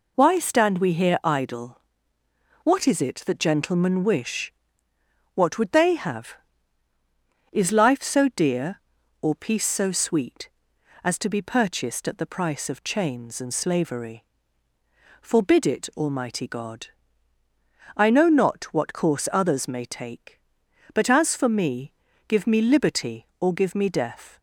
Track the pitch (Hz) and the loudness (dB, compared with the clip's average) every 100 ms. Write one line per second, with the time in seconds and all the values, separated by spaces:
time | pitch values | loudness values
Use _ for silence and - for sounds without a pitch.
0 | _ - 294 370 - - 214 180 185 165 | _ 2 4 4 0 2 2 2 0 2
1 | 180 175 160 147 127 120 120 - _ _ | 2 2 0 0 -2 -8 -12 -18 _ _
2 | _ _ _ _ _ _ - 381 - 175 | _ _ _ _ _ _ 0 2 2 2
3 | 131 - - 175 170 151 - 175 180 185 | -2 -4 -6 -2 0 0 0 0 0 0
4 | 196 170 117 - - _ _ _ _ _ | 0 -2 -4 -10 -10 _ _ _ _ _
5 | _ _ _ - 170 - 214 311 349 330 | _ _ _ 0 0 0 2 4 4 2
6 | 180 113 - - _ _ _ _ _ _ | -4 -8 -12 -20 _ _ _ _ _ _
7 | _ _ _ _ _ - 180 214 226 269 | _ _ _ _ _ -2 2 6 6 4
8 | - 285 277 - 151 123 151 202 _ _ | 0 2 2 2 0 2 -6 -10 _ _
9 | _ _ 156 147 - 220 - - 196 180 | _ _ -4 -4 -2 -2 -2 -2 -2 -2
10 | - 160 120 _ - _ _ _ _ - | -2 -2 -4 _ -20 _ _ _ _ -6
11 | 180 175 202 208 185 254 208 - 123 - | -4 -2 -2 -4 -2 0 0 -2 -6 -6
12 | - - 160 - 170 139 - 127 - - | -8 -6 -8 -4 -4 -4 -8 -8 -6 -4
13 | 165 123 117 - 127 - 180 175 165 123 | -4 -6 -12 -10 -8 -4 -2 -2 -2 -6
14 | 113 113 _ _ _ _ _ _ _ _ | -10 -14 _ _ _ _ _ _ _ _
15 | _ _ - 233 202 330 151 127 - - | _ _ 0 0 4 2 2 -4 -8 -6
16 | 151 139 123 - 127 120 113 113 - _ | -4 -4 -8 -8 -8 -8 -10 -14 -18 _
17 | _ _ _ _ _ _ _ _ - - | _ _ _ _ _ _ _ _ -14 2
18 | 214 254 339 294 180 - - 160 147 - | 4 6 6 6 4 0 -4 -4 -4 -2
19 | 170 143 - 190 185 139 - 127 120 - | 0 0 -2 0 0 0 -4 -8 -10 -12
20 | 120 120 - _ _ _ _ _ - - | -12 -14 -20 _ _ _ _ _ -6 -2
21 | 214 262 320 - 254 214 165 123 139 _ | 2 4 2 0 0 0 -2 -4 -12 _
22 | _ _ _ 214 226 220 226 285 185 - | _ _ _ -2 2 2 4 2 2 -2
23 | 120 113 _ _ 180 170 190 202 196 170 | -8 -12 _ _ -2 0 -2 0 -2 -2
24 | 117 - - _ | -4 -8 -20 _